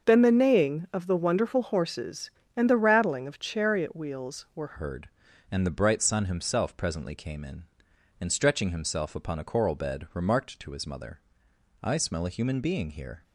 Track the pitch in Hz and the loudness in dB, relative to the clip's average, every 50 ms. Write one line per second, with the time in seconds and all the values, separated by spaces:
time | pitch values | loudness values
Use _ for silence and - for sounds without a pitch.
0 | _ - 226 240 240 240 233 240 262 269 262 196 151 139 143 160 170 - - 190 | _ 8 8 8 8 8 8 6 6 6 6 6 6 4 0 -4 -6 -6 -6 -6
1 | 175 185 185 170 170 170 175 190 233 226 - 262 226 - 220 190 170 - - - | 0 0 0 2 4 2 2 2 2 2 0 -2 0 2 0 0 0 0 -4 -8
2 | 113 - - - - - _ _ _ _ _ 240 240 247 254 226 214 214 214 226 | -8 -8 -10 -12 -14 -16 _ _ _ _ _ 0 4 4 4 4 6 6 6 6
3 | 226 180 139 127 127 143 143 - - - - 220 208 214 214 190 160 - - 160 | 4 2 -2 -4 -6 -10 -10 -10 -10 -6 -4 0 0 0 2 0 -2 -4 -6 -8
4 | 156 143 135 131 127 127 147 - - _ _ 165 151 135 - - 80 71 65 69 | -8 -8 -8 -8 -8 -8 -10 -12 -16 _ _ -10 -10 -10 -8 -8 -8 -8 -8 -10
5 | 76 - _ _ _ _ _ _ _ _ 98 92 92 90 76 - 101 107 110 - | -14 -18 _ _ _ _ _ _ _ _ -2 0 0 0 2 2 4 4 4 2
6 | - - 110 107 101 90 90 85 - - - 120 95 - _ - - 87 76 80 | 0 -2 0 0 -2 -2 -4 -4 -4 -2 -2 -2 -2 -2 _ -4 -4 -4 -4 -6
7 | 69 - 76 - - 82 76 73 73 67 65 78 80 _ _ _ _ _ _ _ | -10 -10 -12 -12 -10 -10 -10 -10 -10 -12 -12 -14 -16 _ _ _ _ _ _ _
8 | _ _ _ _ 90 90 - - - 143 143 - 107 90 82 82 78 - - 82 | _ _ _ _ -6 -4 -2 2 2 2 2 2 -2 -2 -2 -4 -6 -4 -4 -4
9 | 76 - - 78 - - 85 76 76 - - 120 110 90 76 71 76 67 67 69 | -6 -4 -6 -10 -6 -6 -6 -6 -6 -4 -2 0 0 0 -2 -2 -4 -6 -6 -6
10 | 76 - _ 90 87 98 117 131 - - - _ - - 69 69 - 73 71 65 | -10 -10 _ -4 0 0 0 0 -2 -6 -18 _ -14 -12 -10 -10 -10 -10 -10 -10
11 | 60 57 - _ _ _ _ _ _ _ _ _ _ _ _ _ - 110 139 160 | -12 -14 -16 _ _ _ _ _ _ _ _ _ _ _ _ _ -4 -4 -2 -2
12 | - - - 82 87 90 - - 117 131 135 131 123 160 190 165 82 76 73 76 | -2 -2 -2 -2 -2 -4 -2 -2 -2 -2 -2 -2 -2 -2 -2 -2 -4 -6 -8 -10
13 | 67 62 58 - _ _ | -12 -12 -12 -14 _ _